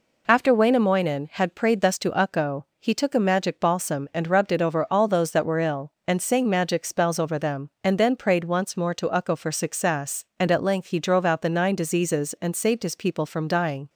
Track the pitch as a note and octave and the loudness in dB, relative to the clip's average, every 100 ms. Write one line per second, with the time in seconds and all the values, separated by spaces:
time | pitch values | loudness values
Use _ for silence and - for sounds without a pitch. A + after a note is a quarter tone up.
0 | _ _ - A#3+ C4+ A3+ A3 C4 G3+ F#3+ | _ _ 2 4 4 4 6 4 4 2
1 | E3 C#3+ D3 - F#3 - A3+ A3 F#3 - | 0 -2 -6 -2 -4 0 0 2 2 0
2 | F3+ - F#3+ E3+ D3 C#3 - _ - A3 | -2 0 0 0 -2 -4 -10 _ -4 -2
3 | C#4+ B3+ F#3+ F#3+ F#3 - E3+ F3+ - D3 | 0 2 2 2 0 0 0 0 -2 -4
4 | C#3 E3 E3 F#3+ G3+ E3+ E3 D#3+ - F#3+ | -4 -6 2 2 2 0 0 0 0 0
5 | G#3+ F3+ E3 E3 D#3 D#3+ E3 C#3+ D3 _ | 2 2 2 0 0 0 0 -2 -8 _
6 | - F3+ - B3 A#3+ F#3 F3 E3+ - - | -4 -2 0 0 2 0 0 -2 -2 0
7 | E3+ E3 D#3+ D3+ D3+ C#3 C#3+ _ F#3+ G3 | 0 0 -2 -2 -4 -4 -10 _ -2 2
8 | A3+ B3+ - F3 E3+ F3 G3 - F3 E3+ | 2 2 2 0 0 -2 -2 -4 -4 -2
9 | E3 F3+ - D#3+ D#3+ - D#3+ - F#3 D3+ | -2 -2 -2 -4 -4 -4 -6 -2 -2 -2
10 | C#3+ - - _ F3+ E3 G3 G3 - F3 | -6 -10 -12 _ 0 2 2 -2 -2 -4
11 | F#3 F#3 F3 D#3+ E3+ E3+ F#3 G3 D#3+ F3 | 2 2 2 0 0 0 0 -2 -2 -2
12 | F3 D3+ D3 - F3 - G#3+ A#3 F3 - | 0 -2 -4 -4 -6 -2 -2 -2 -4 -4
13 | F#3 - D#3 E3 D#3 F3 E3+ C#3 C#3+ | -4 -2 -4 -4 -2 -2 -2 -6 -10